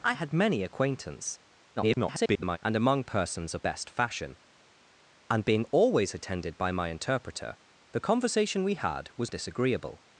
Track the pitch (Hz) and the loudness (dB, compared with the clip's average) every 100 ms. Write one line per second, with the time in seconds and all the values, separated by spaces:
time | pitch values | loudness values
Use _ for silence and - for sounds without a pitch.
0 | 143 147 156 160 214 131 92 - 135 131 | -2 -2 0 2 2 2 -2 0 0 0
1 | - 67 - - _ - _ - 107 117 | -8 -8 -8 -10 _ -20 _ 0 2 4
2 | 107 - - 107 92 85 110 110 123 139 | 0 0 2 2 0 -2 0 2 4 2
3 | 123 107 87 - 82 87 90 76 - - | 0 0 0 -4 -6 -4 -4 -4 -8 -2
4 | 120 - 71 - - _ - _ _ _ | -2 -2 -10 -12 -20 _ -20 _ _ _
5 | _ _ _ 113 104 107 117 147 247 160 | _ _ _ 2 4 2 4 4 6 4
6 | 98 90 - 92 85 76 92 92 85 82 | 2 -4 -6 -4 -4 -2 -2 0 -2 -4
7 | - 131 - - - - _ _ _ 117 | -2 -2 -4 -12 -12 -12 _ _ _ -4
8 | - 233 247 220 214 196 190 202 85 69 | 0 2 2 0 0 0 -2 0 -2 -4
9 | 71 - 120 85 - 101 127 101 - - | -10 -6 -6 -6 -8 -2 0 0 -4 -12
10 | _ | _